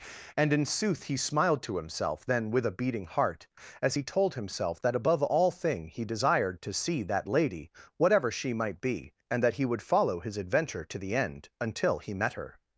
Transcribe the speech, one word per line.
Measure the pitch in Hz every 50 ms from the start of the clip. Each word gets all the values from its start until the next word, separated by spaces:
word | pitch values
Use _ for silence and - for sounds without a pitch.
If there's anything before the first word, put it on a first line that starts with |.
| - - - - - - -
And | - 151 151
in | 147 147 147
sooth | 139 - - 214 214 165 - -
he | - 139
smiled | 127 - - 147 151 170 180 156 135
to | - - 101
himself | 87 80 80 - - 101 80 78 - -
then | - 127 120 113 110
with | 110 131 113
a | 110
beating | 90 90 123 127 117 107 92
heart, | - - 147 131 98 82 - - _ _ - - - - - -
as | 135
he | - 147 139
told | - - 190 196 185 -
himself | 127 104 92 - - 101 87 85 -
that | - 123 120
above | 123 107 160 170 147 143
all | - 131 160 180 180
thing | 175 - - 165 131 85 80 82
he | - - 117
desired | 104 113 107 123 143 170 143 107 92 92 -
to | - 110 95
see | - - - 175 135 101
that | 85 101 95 87
Lady, | 95 113 151 170 120 92 80 71 - _ - - - _
whatever | _ 151 185 214 196 135 117
she | - - - 131 117
might | 113 113 107 92 -
be, | - 127 117 80 64 - _ _ _ _
and | 123 120 117
that | 120 107
he | - 135
would | 123 117 107 -
follow | - 170 196 202 123 92 85
his | - 113 101
adventure | 104 95 90 101 151 165 131 - 92 80
to | _ - 104
the | 95 95 104
end | 131 123 82 69 71 - - _ _
until | 123 113 101 - - 170 107 -
he | - - 101
met | 95 107 123 -
her. | - 73 65 - _ _ _ _